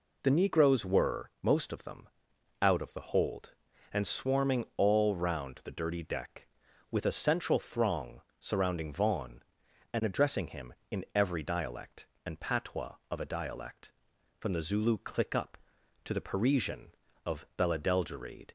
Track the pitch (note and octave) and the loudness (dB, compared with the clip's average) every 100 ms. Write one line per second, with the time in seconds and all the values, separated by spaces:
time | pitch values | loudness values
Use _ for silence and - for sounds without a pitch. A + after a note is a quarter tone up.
0 | _ _ C3+ D3+ F#3+ E3 C#3+ C3 G2 F#2 | _ _ 2 4 4 6 6 6 4 4
1 | C#2+ A1+ A#1+ _ G#2 D#3 - - - G1+ | 4 -2 -8 _ 2 2 0 -8 -10 -14
2 | - _ _ _ _ _ G2 F2 D2+ - | -18 _ _ _ _ _ 2 2 -2 -10
3 | - G2 D2+ A#1 - _ _ _ - G#2 | 0 2 2 -4 -14 _ _ _ -6 -2
4 | G2+ - C3 C3+ C3+ B2+ - - G2+ G#2+ | 0 -2 0 0 2 0 -4 2 4 4
5 | G#2+ F2+ F2 D#2+ C2+ - - D2 E2 E2+ | 2 2 0 0 -4 -10 -12 -4 -4 -4
6 | D#2+ C#2 A#1+ - - _ _ _ _ A2 | -4 -6 -6 -16 -20 _ _ _ _ 0
7 | G#2 - - E3+ - C3+ - A#2 A2 E2 | 0 2 2 2 2 0 0 0 2 2
8 | B1 A#1+ _ _ - G2+ F#2 F2 D#2 D2 | -4 -14 _ _ -2 2 2 0 -4 0
9 | G#2+ F2 B1 A#1 _ _ _ _ _ A#2 | 0 0 -6 -14 _ _ _ _ _ -2
10 | A2 - C#3+ - E2+ D2 B1 - _ G2 | 0 2 2 2 -4 -8 -12 -18 _ -6
11 | - G#2 F#2+ F2 D2+ F2 C#2 A#1 - - | -2 2 2 0 -2 -2 -2 -6 -12 -18
12 | - _ - D#2+ - A#2+ - - B1+ - | -20 _ -12 -10 -4 -4 -4 -8 -8 -12
13 | _ D#2+ D2+ E2+ D2 A#1+ A#1 - - _ | _ -8 -4 -4 -6 -8 -12 -16 -20 _
14 | _ _ _ _ G#2+ F2 D#2+ G#2 A2 A2 | _ _ _ _ -4 -2 0 0 2 0
15 | - - - B2 D2 - _ _ _ _ | -2 -4 -2 -2 -6 -16 _ _ _ _
16 | - F#2+ - G2 A#2+ C#3 F#2 C2 A1 _ | -6 -4 -2 0 2 2 -2 -8 -14 _
17 | _ _ - D#2 - - F2+ E2 F#2 F#2 | _ _ -6 -6 -8 -2 0 2 2 2
18 | E2+ C#2+ B1 A1 - | 0 -6 -10 -12 -16